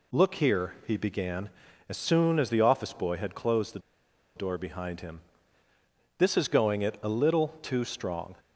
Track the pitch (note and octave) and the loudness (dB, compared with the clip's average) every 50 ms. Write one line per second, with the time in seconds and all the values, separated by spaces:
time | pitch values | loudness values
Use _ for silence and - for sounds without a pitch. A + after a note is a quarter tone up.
0 | _ _ - C3+ F#3 F#3+ - - D3+ C3 G#2 F#2 F2+ F#2 - - - - A2 G2+ | _ _ 2 2 2 2 2 0 2 2 4 2 0 -4 -8 -12 -4 -4 -2 -2
1 | - G#2 - G#2 F#2 F2+ F2 F#2 G2+ G2 - - - - - _ _ - - - | -2 -2 -2 -2 -4 -2 -4 -6 -6 -8 -12 -20 -20 -20 -20 _ _ -12 -10 -8
2 | - - E3+ E3 E3 E3 E3 D#3+ C3 G#2+ A#2 A2 A2 A#2 - - A2 - - - | 0 2 2 4 4 4 2 0 0 2 4 4 6 6 6 4 0 -10 -6 -4
3 | F#2+ F2 F2 F2+ G#2 F#2+ - - - A#2 A#2 A2+ G#2 - - F#2+ - _ _ _ | -4 -4 -2 -4 -4 -8 -8 -4 -2 0 0 0 0 -4 -10 -14 -16 _ _ _
4 | _ _ _ _ _ _ _ - G2 F#2 F#2 F2 F#2 E2+ D#2 F2+ F2+ F2+ F2 F2 | _ _ _ _ _ _ _ -6 -4 -4 -4 -4 -6 -8 -8 -8 -6 -6 -6 -8
5 | F#2 E2+ D#2+ D#2+ - _ _ _ _ _ _ _ _ _ _ _ _ _ _ _ | -10 -12 -12 -14 -18 _ _ _ _ _ _ _ _ _ _ _ _ _ _ _
6 | _ _ _ _ F3+ F#3+ - F#3 D3 - - C3 A2 G#2+ G#2 G#2 G#2 G#2 - - | _ _ _ _ 0 2 2 0 0 4 2 4 4 4 2 2 0 -2 -2 -2
7 | - G#2+ A2 A#2 C3+ D#3+ D#3+ E3 D#3 - - - - - C3 B2 A#2+ - - - | -4 -2 0 2 2 2 2 2 0 -2 -4 -12 -8 -4 -2 -2 -2 -4 -6 -6
8 | - F#2 F2 E2+ E2+ F2 E2+ - _ _ _ | -6 -4 -4 -6 -8 -12 -16 -20 _ _ _